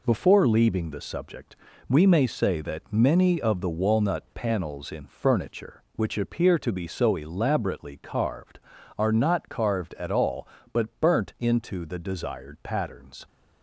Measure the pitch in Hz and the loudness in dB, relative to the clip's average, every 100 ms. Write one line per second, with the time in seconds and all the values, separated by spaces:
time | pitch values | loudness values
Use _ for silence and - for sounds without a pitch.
0 | - 113 180 202 139 110 117 92 82 73 | 0 2 4 6 6 4 4 2 -4 -8
1 | - 73 67 - - - - - - 131 | -8 -10 -10 -16 -18 -20 -20 -20 0 4
2 | 196 165 127 - 110 82 78 78 _ 107 | 6 6 2 0 0 0 -4 -8 _ 2
3 | 127 175 185 175 113 95 90 82 95 110 | 4 4 2 2 0 0 -2 0 2 2
4 | 104 80 _ - 117 110 78 73 73 78 | 2 -2 _ -6 -2 -2 -2 -6 -10 -12
5 | 73 _ 135 113 76 - - - _ - | -12 _ 0 0 -2 -12 -14 -18 _ -4
6 | 110 - 98 - 175 175 127 92 85 - | -2 -2 -6 2 2 2 0 -4 -6 0
7 | 117 90 76 90 123 147 101 80 73 71 | 2 2 -4 -2 0 0 -2 -4 -8 -12
8 | - 131 82 58 - - _ - - - | -8 -4 -4 -4 -16 -20 _ -20 -16 -2
9 | 110 110 147 180 _ - 107 98 85 - | 0 2 2 -2 _ -2 -2 -2 -6 -10
10 | 87 107 95 65 - - _ 120 113 _ | -4 0 -2 -4 -12 -20 _ -4 -4 _
11 | 160 151 98 _ 120 117 - 92 80 87 | 2 2 -2 _ 0 0 -2 -8 -6 -6
12 | 87 92 71 67 69 71 - 107 90 65 | -6 -4 -6 -8 -12 -14 -6 -4 -4 -8
13 | 65 - - _ _ _ | -18 -20 -20 _ _ _